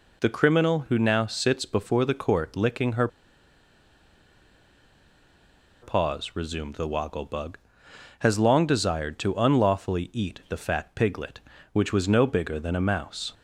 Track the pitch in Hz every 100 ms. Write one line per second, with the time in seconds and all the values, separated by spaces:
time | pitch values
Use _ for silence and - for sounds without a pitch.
0 | _ _ 117 - 151 160 160 165 135 117
1 | 113 110 110 - 127 131 - 104 - 120
2 | 131 - - 92 78 92 113 - 123 117
3 | 120 _ _ _ _ _ _ _ _ _
4 | _ _ _ _ _ _ _ _ _ _
5 | _ _ _ _ _ _ _ _ - 101
6 | 80 71 - 90 80 80 73 71 80 76
7 | 76 76 69 76 78 - _ _ - -
8 | - - 117 104 113 139 160 127 101 80
9 | 76 78 101 95 120 143 101 98 - 92
10 | 90 120 95 - - - - 78 - -
11 | 110 82 71 - - - - 104 101 104
12 | 90 110 131 92 80 78 82 90 95 98
13 | - - - -